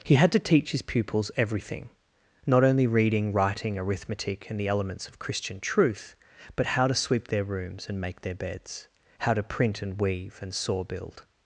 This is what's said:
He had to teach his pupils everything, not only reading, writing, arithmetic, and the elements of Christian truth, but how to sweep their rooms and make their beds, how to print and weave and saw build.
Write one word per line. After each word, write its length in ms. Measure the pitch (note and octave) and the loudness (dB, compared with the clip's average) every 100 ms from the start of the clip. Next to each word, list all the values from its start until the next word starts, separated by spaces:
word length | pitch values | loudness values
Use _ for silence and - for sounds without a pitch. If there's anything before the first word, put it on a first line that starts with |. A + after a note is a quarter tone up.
He 120 | - | 6
had 160 | C3+ F3 | 6 8
to 80 | A3 | 4
teach 320 | - D#3 - | 4 2 2
his 100 | C#3 | -6
pupils 500 | - B2 G#2+ G#2+ G#2 - | -2 -2 0 -2 -2 -2
everything, 520 | A2 G#2+ - A2+ - _ _ _ _ _ | -2 -2 -6 -10 -12 _ _ _ _ _
not 180 | - B2+ | 2 6
only 240 | C3 C3+ B2+ | 6 4 4
reading, 460 | A2+ A2 G#2+ G#2+ | 4 4 2 0
writing, 440 | G2 G2 G2+ A2+ G2 | 2 2 0 -4 -4
arithmetic, 720 | F#2 F#2+ - G#2+ - G2 - | -4 -4 -6 -8 -6 -8 -8
and 100 | G#2+ | -4
the 80 | G2 | 0
elements 400 | G2+ F#2+ F2+ - | 0 -2 -6 -12
of 120 | - | -10
Christian 400 | - - - G2 | -8 -6 -8 -8
truth, 560 | - - D3+ G#2 - - _ - - | -2 4 4 2 -12 -20 _ -20 -10
but 100 | - | -4
how 220 | B2+ - C3 | 0 2 2
to 80 | |
sweep 320 | B2+ - A#2+ - | 0 0 -2 0
their 160 | G#2+ | -2
rooms 440 | G2+ G2 F2+ G2 - | -2 -4 -6 -10 -8
and 140 | G2 | -4
make 200 | F2+ - | -4 -6
their 140 | F#2 | -8
beds, 520 | F2+ F2+ F#2 - - - _ _ _ | -6 -6 -8 -12 -16 -18 _ _ _
how 140 | - | 0
to 100 | G#2+ | 0
print 380 | G2+ - A#2+ G#2 | -2 0 0 0
and 180 | G2+ G2 | -6 0
weave 400 | G2 F#2 G2 - | 0 0 -8 -12
and 120 | G2 | -10
saw 300 | - - F#2+ | -6 -2 -2
build. 400 | F#2 F#2 E2 - _ _ | -4 -8 -10 -14 _ _